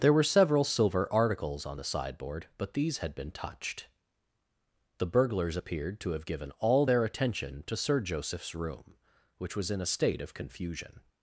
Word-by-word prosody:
There 145 Hz, -, +9 dB
were 155 Hz, +1 st, +7 dB
several 150 Hz, -3 st, +7 dB
silver 110 Hz, -10 st, +3 dB
articles 105 Hz, -10 st, +2 dB
on 70 Hz, -, -8 dB
the 70 Hz, -, -10 dB
sideboard, 80 Hz, +3 st, -5 dB
but 100 Hz, -1 st, -5 dB
these 145 Hz, +1 st, 0 dB
had 80 Hz, -4 st, -5 dB
been -, -, -8 dB
touched. -, -, -7 dB, 1.1 s
The -, -, +1 dB
burglars 90 Hz, -5 st, +2 dB
appeared 90 Hz, +3 st, -5 dB
to 90 Hz, -, -2 dB
have 80 Hz, -1 st, -5 dB
given 75 Hz, -4 st, -6 dB
all 130 Hz, +6 st, +5 dB
their 125 Hz, -4 st, +5 dB
attention 100 Hz, -, -2 dB
to 115 Hz, -, -2 dB
Sir 140 Hz, +4 st, +2 dB
Joseph's 85 Hz, -, -4 dB
room, 80 Hz, -4 st, -8 dB, 0.4 s
which -, -, -7 dB
was 100 Hz, -3 st, -2 dB
in 100 Hz, -2 st, -2 dB
a 90 Hz, -, -4 dB
state -, -, +2 dB
of -, -, -9 dB
confusion. 85 Hz, -3 st, -8 dB
95 Hz, 175 wpm, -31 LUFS, 80-125 Hz, 1.1 s, There